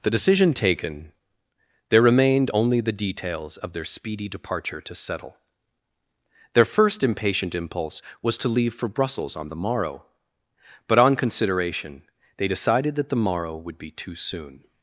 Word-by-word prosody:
The - - +1
decision 185 - +5
taken, 80 -7 -1 0.8
there 110 - +7
remained 130 +2 +5
only 120 +3 +2
the 110 -1 -1
details 90 -6 -5
of - - -10
their - - -7
speedy 105 -2 -4
departure - - -7
to - - -12
settle. - - -4 1.2
Their 115 - +8
first 215 - +2
impatient 100 -6 0
impulse 85 -2 -5 0.2
was 115 -1 +2
to 130 - 0
leave 120 0 0
for 120 0 -5
Brussels 130 - -1
on 75 -1 -9
the 80 - -11
morrow, 105 +5 -4 0.8
but 115 +1 +4
on 135 +3 +7
consideration 90 - -1 0.3
they 100 - -1
decided 130 +9 +2
that 145 -1 -3
the 135 - -1
morrow 85 -7 -2
would 80 0 -13
be 80 - -13
too 90 - -10
soon. 75 -6 -5
105 Hz, 155 wpm, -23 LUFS, 85-125 Hz, 1.2 s, Their